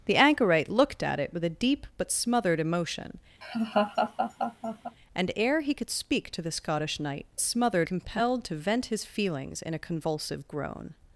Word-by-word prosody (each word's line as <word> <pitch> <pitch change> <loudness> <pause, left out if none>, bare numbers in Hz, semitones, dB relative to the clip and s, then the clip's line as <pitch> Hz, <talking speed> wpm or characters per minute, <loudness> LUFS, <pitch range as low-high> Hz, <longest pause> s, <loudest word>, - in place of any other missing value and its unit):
The 205 - +4
anchorite 245 - +7
looked 270 +8 +3
at - - 0
it 140 - -3
with 175 0 -5
a 170 - +2
deep 250 - +1
but - - -2
smothered 235 -9 +3
emotion, 165 +1 -2 2.0
and 180 0 0
ere 265 +9 +3
he 290 -1 0
could 235 - -7
speak 275 -8 -1
to 185 - -6
the 165 -1 -5
Scottish 155 -1 -2
knight, 145 -1 -6
smothered 235 -9 +3
compelled 230 +8 -1
to 165 - -5
vent 215 +11 0
his 215 -2 -3
feelings 180 -8 -4
in 165 -2 -5
a - - -4
convulsive 155 -4 -4
groan. 145 -2 -8
180 Hz, 160 wpm, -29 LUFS, 160-240 Hz, 2.0 s, anchorite